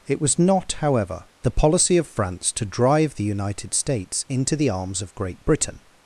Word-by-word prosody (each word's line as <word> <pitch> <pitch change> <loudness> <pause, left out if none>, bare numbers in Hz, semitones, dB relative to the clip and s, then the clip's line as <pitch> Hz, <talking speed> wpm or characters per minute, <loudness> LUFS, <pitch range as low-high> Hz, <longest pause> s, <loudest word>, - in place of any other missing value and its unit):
It 140 - -2
was 145 0 +2
not, 185 +1 +3
however, 130 -9 -2 0.2
the - - +1
policy 175 +3 +4
of 165 - +1
France 90 -5 -2
to 115 - -3
drive 135 +9 +2
the 105 - -5
United 100 0 -5
States 120 -10 -1
into 135 +3 0
the 150 -3 +1
arms 95 -2 -4
of 95 -5 -12
Great 95 -3 -8
Britain. - - 0
125 Hz, 190 wpm, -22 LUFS, 100-150 Hz, 0.2 s, policy